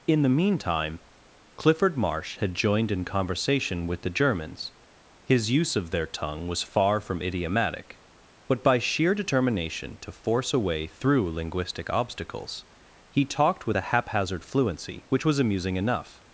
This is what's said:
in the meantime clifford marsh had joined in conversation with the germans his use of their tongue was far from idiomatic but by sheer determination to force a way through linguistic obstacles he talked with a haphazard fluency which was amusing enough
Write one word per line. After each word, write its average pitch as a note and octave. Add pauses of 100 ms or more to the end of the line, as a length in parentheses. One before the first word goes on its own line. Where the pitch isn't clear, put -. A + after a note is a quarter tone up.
in D#3
the C3+
meantime A2 (580)
clifford D#3+
marsh E2
had F#2
joined G#2+
in F#2
conversation F#2
with E2+
the F#2
germans F2+ (500)
his A#2
use D#3+
of F2
their E2+
tongue D#2
was F2
far G#2
from F2+
idiomatic F2+ (480)
but B2+
by B2+
sheer D#3+
determination B2+
to -
force A#2+
a C3+
way E2
through B2+
linguistic E2
obstacles - (460)
he C#3+
talked D#3
with G#2
a F#2
haphazard G2
fluency -
which C3
was D3
amusing F#2+
enough F#2+